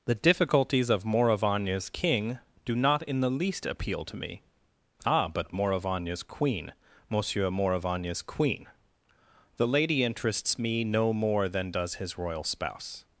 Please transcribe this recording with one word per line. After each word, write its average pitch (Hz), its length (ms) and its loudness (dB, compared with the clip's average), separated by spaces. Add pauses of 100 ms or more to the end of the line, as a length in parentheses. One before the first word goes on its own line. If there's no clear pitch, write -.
The 120 100 2
difficulties 135 720 4
of 104 160 4
Mauravania's 104 840 2
king 120 500 0 (260)
do 120 100 0
not 139 280 2
in 131 180 -2
the 127 80 2
least 165 360 -2
appeal - 400 -4
to - 120 -12
me." - 240 -10 (640)
"Ah, 131 220 2
but 82 260 -4
Mauravania's 92 720 -2
queen, 120 500 -4 (360)
monsieur 101 420 0
Mauravania's 90 720 -2
queen." - 460 -4 (920)
"The 120 100 2
lady 147 360 2
interests - 540 -2
me 117 260 0
no 110 300 2
more 107 340 2
than 92 220 -2
does 87 260 -2
his - 220 -8
royal 82 260 -4
spouse." - 640 -8 (140)